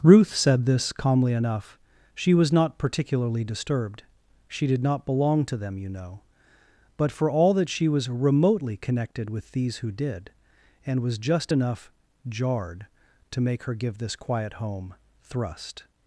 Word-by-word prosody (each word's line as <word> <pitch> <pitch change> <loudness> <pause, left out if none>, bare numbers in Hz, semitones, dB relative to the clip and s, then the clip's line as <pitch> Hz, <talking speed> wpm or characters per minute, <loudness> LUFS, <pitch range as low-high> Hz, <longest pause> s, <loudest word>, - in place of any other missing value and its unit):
Ruth 190 +4 +10
said 130 -4 +4
this 130 -2 +2
calmly 130 -3 +2
enough. 115 -3 -3 0.4
She 180 - +3
was 170 -3 +5
not 160 -1 +3
particularly 125 -5 -1
disturbed; 110 0 -4 0.5
she - - -3
did 130 -2 +1
not 140 0 -1
belong 145 +2 +2
to 125 - -5
them, 100 -3 -8
you 95 0 -9
know; 95 +1 -12 0.8
but 150 -1 +1
for 155 - 0
all 165 +6 +5
that 185 -5 +1
she 160 +5 0
was 145 -4 0
remotely 140 - +3
connected 115 0 -4
with 110 -2 -9
these 125 -3 -3
who 115 - -6
did, 105 -4 -6 0.6
and 130 -1 -1
was 120 -2 -3
just 160 +7 0
enough 125 -7 -1 0.3
jarred 110 -6 -4 0.5
to 125 - -2
make 125 -1 -1
her 125 - -4
give 115 -2 -5
this 115 -3 -6
quiet 110 -4 -5
home 95 -4 -9 0.3
thrust. 115 -9 -8
125 Hz, 160 wpm, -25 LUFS, 110-145 Hz, 0.8 s, Ruth